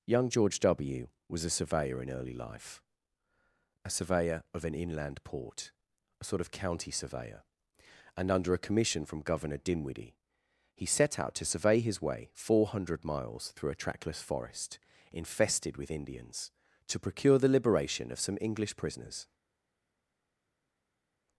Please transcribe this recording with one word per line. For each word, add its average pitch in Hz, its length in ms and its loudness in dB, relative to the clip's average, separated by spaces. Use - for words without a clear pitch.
Young 120 220 4
George 104 320 4
W 69 480 2
was 82 160 -4
a 87 40 -2
surveyor 71 520 0
in 65 80 -6
early 64 240 -6
life, 58 480 -12
a 98 40 -8
surveyor 85 600 2
of 82 140 -6
an 80 80 -2
inland 76 500 -4
port, - 480 -10
a - 40 -12
sort 92 180 -2
of 85 80 -4
county 87 400 -4
surveyor; 60 540 -8
and 92 140 2
under 92 200 4
a 90 120 2
commission 104 420 2
from 78 160 -8
Governor 78 360 -2
Dinwiddie, 69 600 -2
he - 120 -8
set - 320 4
out - 160 -2
to 80 100 -6
survey 107 360 4
his 113 200 0
way 62 300 -4
four 107 380 4
hundred 87 360 -4
miles 64 460 -4
through 73 200 -4
a 69 100 -8
trackless - 420 -6
forest, - 560 -6
infested - 680 0
with 71 140 -8
Indians, 64 600 -8
to - 140 -4
procure 135 360 6
the 131 120 6
liberation 90 640 4
of 62 80 -8
some 98 200 -2
English 107 360 -2
prisoners. - 520 -8